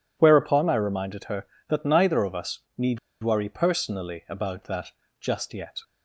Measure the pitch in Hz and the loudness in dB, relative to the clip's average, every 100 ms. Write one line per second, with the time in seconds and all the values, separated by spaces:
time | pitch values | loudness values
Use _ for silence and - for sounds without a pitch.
0 | _ _ 160 151 143 143 170 123 104 98 | _ _ 6 6 6 0 2 0 0 -2
1 | 98 98 - 101 - _ _ 151 143 156 | -6 -8 -8 -8 -8 _ _ -2 2 4
2 | 190 143 98 90 - - _ - 127 117 | 4 2 0 -4 -8 -12 _ -4 -2 -2
3 | _ _ 113 107 104 - 175 175 - 98 | _ _ -2 0 -2 0 0 0 -4 -6
4 | 87 85 - 98 101 92 - 92 - _ | -6 -10 -10 -6 -6 -6 -6 -8 -8 _
5 | _ _ - 107 - 104 85 - - _ | _ _ -6 -4 -6 -10 -12 -14 -18 _